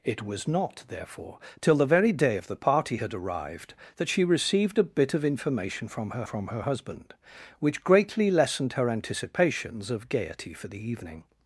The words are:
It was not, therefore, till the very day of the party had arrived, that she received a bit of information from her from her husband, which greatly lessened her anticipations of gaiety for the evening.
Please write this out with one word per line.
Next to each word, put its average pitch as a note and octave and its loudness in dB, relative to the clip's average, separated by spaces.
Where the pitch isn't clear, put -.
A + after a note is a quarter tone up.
It A2+ -4
was G2+ -6
not, E3 -4
therefore, - -12
till D#3+ 6
the C#3+ 4
very F3+ 6
day C3 2
of F2+ -6
the G2 -6
party C#3 2
had G#2+ -6
arrived, F2 -8
that E3+ -4
she F#3+ 2
received G3 2
a G#3 4
bit D3 2
of D3+ 0
information B2 -2
from G#2+ -6
her A#2 -6
from G2+ -6
her A2+ -6
husband, - -6
which D3 0
greatly G3+ 4
lessened C#3+ 2
her B2 0
anticipations A2+ -2
of A2+ -6
gaiety F2 -4
for - -14
the G2 -12
evening. F#2+ -8